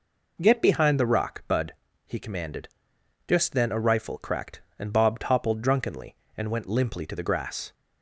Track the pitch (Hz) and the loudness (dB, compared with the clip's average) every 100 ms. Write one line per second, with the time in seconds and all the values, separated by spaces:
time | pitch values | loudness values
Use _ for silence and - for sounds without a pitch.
0 | _ _ _ - 180 233 220 165 151 143 | _ _ _ 2 4 6 4 4 2 4
1 | 117 110 - - - 87 82 - _ _ | 4 2 0 -8 -2 -2 -2 -10 _ _
2 | _ 113 - 95 80 71 - _ _ _ | _ -8 -6 -6 -6 -8 -12 _ _ _
3 | _ _ - 170 - 131 120 110 113 113 | _ _ -2 0 0 0 0 0 2 0
4 | - - - - - - _ _ 107 110 | -2 -10 -4 -6 -6 -18 _ _ -2 2
5 | 113 117 - 127 113 110 120 135 110 69 | 2 2 0 0 2 0 0 0 -2 -8
6 | 58 _ _ - 107 113 - 117 123 90 | -12 _ _ -8 -4 -4 -2 0 0 -4
7 | 78 82 87 85 65 - - _ _ _ | -6 -4 -2 -2 -4 -10 -12 _ _ _